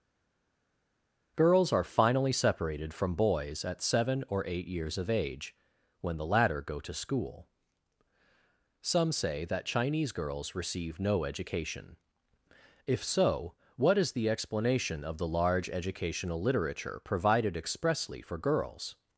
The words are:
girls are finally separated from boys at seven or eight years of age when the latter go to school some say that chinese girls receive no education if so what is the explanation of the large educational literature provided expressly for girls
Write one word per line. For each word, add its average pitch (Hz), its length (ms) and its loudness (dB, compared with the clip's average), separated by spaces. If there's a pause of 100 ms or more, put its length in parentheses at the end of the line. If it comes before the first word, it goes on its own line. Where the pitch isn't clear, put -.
(1400)
girls 175 360 6
are 92 120 4
finally 131 480 4
separated 80 640 0
from 92 220 0
boys 78 500 0
at 90 160 -6
seven 127 460 0
or 98 180 -2
eight 90 220 -2
years 85 320 -2
of 90 100 -2
age 73 460 -2 (440)
when 85 180 -2
the 78 80 -4
latter 92 360 4
go 73 180 -6
to - 140 -10
school 92 540 -6 (1300)
some 165 300 2
say 78 340 -2
that 90 200 -4
chinese 139 460 0
girls 71 420 -4
receive 85 460 -4
no 95 240 2
education 80 720 -6 (920)
if 127 180 0
so 87 520 2 (220)
what 170 200 4
is 180 140 2
the 110 180 0
explanation 110 760 0
of 78 140 -6
the 87 80 0
large 87 420 2
educational 87 760 -4
literature 95 640 -2
provided 104 500 2
expressly - 640 -4
for 85 200 -8
girls 107 560 -2 (220)